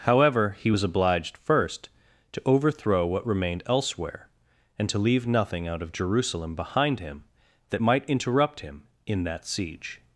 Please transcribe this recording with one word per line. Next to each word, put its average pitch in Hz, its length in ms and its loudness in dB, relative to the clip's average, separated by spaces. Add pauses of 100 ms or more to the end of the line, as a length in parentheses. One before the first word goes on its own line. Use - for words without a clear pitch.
However, 120 540 4
he 113 120 2
was 101 160 4
obliged 90 520 0
first - 520 -2 (420)
to - 140 -8
overthrow 135 600 2
what 90 220 -2
remained 92 400 -2
elsewhere, 113 640 -4 (500)
and 104 100 0
to 104 100 -2
leave 120 280 2
nothing 101 400 0
out 85 160 -6
of 82 80 -10
Jerusalem 85 640 -2
behind 127 460 -2
him 73 240 -12 (460)
that 104 120 -2
might 120 260 2
interrupt 139 540 0
him 73 220 -14 (240)
in 95 160 0
that 82 240 -6
siege. - 540 -8 (140)